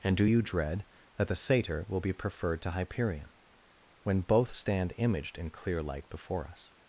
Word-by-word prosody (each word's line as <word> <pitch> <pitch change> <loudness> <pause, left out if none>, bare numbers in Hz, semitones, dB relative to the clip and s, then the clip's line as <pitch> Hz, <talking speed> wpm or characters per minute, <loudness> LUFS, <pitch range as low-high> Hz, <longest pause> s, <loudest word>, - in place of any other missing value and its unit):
And 95 -1 +3
do 105 - +6
you 115 +2 +6
dread 90 -2 -2 0.3
that - - +1
the - - -1
Satyr - - +4
will 95 0 -1
be 95 -1 -1
preferred 90 -4 -4
to 90 - -3
Hyperion, 90 -1 -3 0.7
when 95 -2 +1
both 110 +5 +4
stand 95 -5 +1
imaged 115 -9 -1
in 85 -1 -7
clear 85 0 -4
light 70 -2 -8
before - - -6
us? - - -11
95 Hz, 185 wpm, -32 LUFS, 85-105 Hz, 0.7 s, do